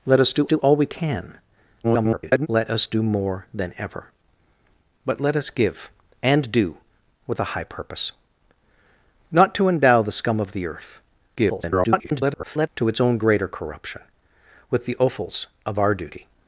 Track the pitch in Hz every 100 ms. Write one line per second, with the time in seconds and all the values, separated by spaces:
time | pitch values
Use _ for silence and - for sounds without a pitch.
0 | - 131 131 - 143 156 139 147 143 -
1 | 160 104 - - _ _ _ _ 113 117
2 | 110 110 - 135 - 113 113 113 - 110
3 | 110 104 98 92 - 104 90 - 104 90
4 | - _ _ _ _ _ _ _ _ _
5 | - - 143 147 - - 104 78 - _
6 | _ _ 123 151 123 117 90 - _ _
7 | _ _ - 117 101 92 80 - - -
8 | - _ _ _ _ _ _ _ _ _
9 | _ _ _ 160 185 - 190 170 135 120
10 | 104 - 120 110 98 101 85 76 - -
11 | _ _ _ - 104 90 87 92 113 -
12 | - 123 139 143 - 151 160 - 113 107
13 | 123 117 110 104 95 - 78 76 - -
14 | _ _ _ _ _ - _ 123 - 120
15 | 127 - 98 - - _ - 104 101 95
16 | 80 - - _